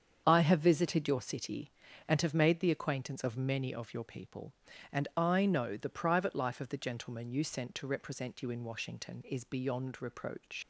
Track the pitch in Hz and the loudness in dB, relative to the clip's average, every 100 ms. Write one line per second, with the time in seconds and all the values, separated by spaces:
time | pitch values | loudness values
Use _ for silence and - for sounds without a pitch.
0 | _ _ - 170 151 175 170 151 175 165 | _ _ 6 6 8 6 6 4 4 2
1 | 147 131 - - - 117 - _ - - | 2 -2 -2 -8 -6 -8 -8 _ -20 -18
2 | - 147 165 160 156 170 180 156 - 135 | 0 2 2 6 6 6 2 2 -2 -4
3 | - 135 127 117 131 135 131 123 117 123 | -4 -4 -4 -2 0 0 -2 -6 -6 -8
4 | 113 - - 104 107 _ - - - 143 | -8 -12 -12 -12 -12 _ -20 -20 -4 -4
5 | 143 - 170 185 202 165 113 107 - - | 0 2 4 4 4 2 0 -4 -6 0
6 | 170 175 175 - 127 - 131 135 131 120 | 2 4 2 0 -2 -2 -6 -4 -4 -6
7 | - 117 120 127 151 - 120 - 131 139 | -6 -8 -4 -2 -2 -4 -6 -6 -4 -4
8 | - 131 127 - 123 117 117 110 - 117 | -4 -8 -8 -6 -6 -4 -6 -8 -8 -8
9 | - 120 - 131 - 131 131 127 131 - | -10 -12 -6 -8 -4 -4 -2 -2 -6 -6
10 | 123 - - - _ - | -10 -8 -10 -10 _ -12